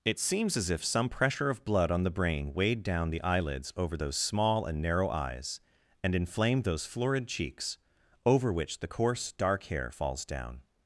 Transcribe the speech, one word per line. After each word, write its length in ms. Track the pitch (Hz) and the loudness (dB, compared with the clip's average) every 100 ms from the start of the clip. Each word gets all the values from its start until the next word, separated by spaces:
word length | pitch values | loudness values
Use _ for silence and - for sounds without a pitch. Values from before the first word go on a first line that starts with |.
It 140 | 113 107 | 0 0
seems 400 | - 190 220 131 | -2 0 0 0
as 140 | 90 | 0
if 120 | 82 | -2
some 260 | - 113 123 | 0 0 0
pressure 420 | - 135 - 143 | 0 0 2 -2
of 120 | 120 | -2
blood 280 | - 101 85 | 2 4 4
on 120 | 87 | 4
the 60 | 92 | 2
brain 440 | 90 87 76 71 | 2 0 0 -2
weighed 280 | 76 101 117 | 0 2 2
down 300 | 98 85 82 | 0 0 0
the 100 | 80 | 0
eyelids 500 | 87 90 80 67 65 - | 2 2 0 -4 -6 -4
over 180 | 87 | -4
those 220 | 82 73 69 | -2 -2 -2
small 480 | - 104 110 110 | -2 2 2 2
and 160 | - 78 | 0 -2
narrow 280 | 82 87 95 | 0 2 2
eyes, 520 | 78 67 62 65 - _ _ _ _ | 0 -4 -6 -10 -12 _ _ _ _
and 120 | 95 | 0
inflamed 480 | 90 87 - 110 131 | 0 0 2 2 4
those 240 | 104 80 - | 2 -2 -4
florid 400 | 120 123 135 120 | -2 0 0 -2
cheeks, 500 | - 76 - - - _ _ _ _ | -4 -6 -6 -10 -10 _ _ _ _
over 260 | 120 135 123 | 4 4 4
which 280 | 85 76 - | 0 -2 -6
the 80 | |
coarse 480 | 101 - 117 120 - | -8 0 0 0 -8
dark 320 | - 95 98 | 0 0 0
hair 260 | - 76 62 | -2 -4 -4
falls 380 | - 69 65 - | -4 -4 -4 -6
down. 340 | 69 58 62 _ _ | -8 -8 -12 _ _